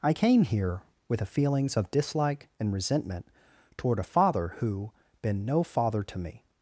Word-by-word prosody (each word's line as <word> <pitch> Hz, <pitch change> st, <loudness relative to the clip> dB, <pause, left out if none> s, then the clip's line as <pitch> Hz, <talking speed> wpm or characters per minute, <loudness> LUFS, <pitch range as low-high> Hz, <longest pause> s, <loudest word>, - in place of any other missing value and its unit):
"I 150 Hz, +1 st, +4 dB
came 220 Hz, +6 st, +6 dB
here, 95 Hz, -, -1 dB, 0.3 s
with 115 Hz, -1 st, -1 dB
a 110 Hz, -, -2 dB
feelings 140 Hz, +4 st, +1 dB
of 105 Hz, -5 st, -1 dB
dislike 145 Hz, -2 st, 0 dB
and 105 Hz, -2 st, -1 dB
resentment 95 Hz, -2 st, -2 dB, 0.5 s
toward 125 Hz, -2 st, 0 dB
a -, -, -2 dB
father 175 Hz, -, +3 dB
who 105 Hz, -2 st, -4 dB, 0.3 s
been 105 Hz, -2 st, -2 dB
no 160 Hz, +6 st, +2 dB
father 110 Hz, -9 st, 0 dB
to 95 Hz, -, -12 dB
me. 85 Hz, -3 st, -9 dB
115 Hz, 170 wpm, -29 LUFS, 100-145 Hz, 0.5 s, came